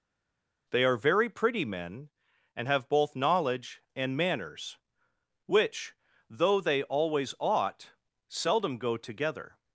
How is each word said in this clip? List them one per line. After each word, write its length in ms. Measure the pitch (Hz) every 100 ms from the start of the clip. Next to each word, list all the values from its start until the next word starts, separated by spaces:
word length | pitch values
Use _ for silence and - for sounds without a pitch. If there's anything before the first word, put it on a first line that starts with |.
| _ _ _ _ _ _ _
They 140 | 123
are 140 | 131 123
very 320 | 143 190 233
pretty 340 | - 226 233
men, 460 | 127 90 87 110 147 _ _ _ _
and 140 | - 120
have 220 | 139 120
both 260 | 147 147
knowledge 680 | 127 139 180 139 127 120 - _
and 220 | - 131 135
manners; 600 | 180 143 87 82 - - _ _ _ _ _ _ -
which, 480 | 202 190 - - _ _ _ _
though 320 | 113 175 202
they 220 | 165 139
always 540 | - 139 160 151 131 -
ought, 540 | 160 202 98 - - _ _ _ _
seldom 520 | - 170 220 190 120
go 180 | 120 113
together. 600 | - 110 151 92 - _ _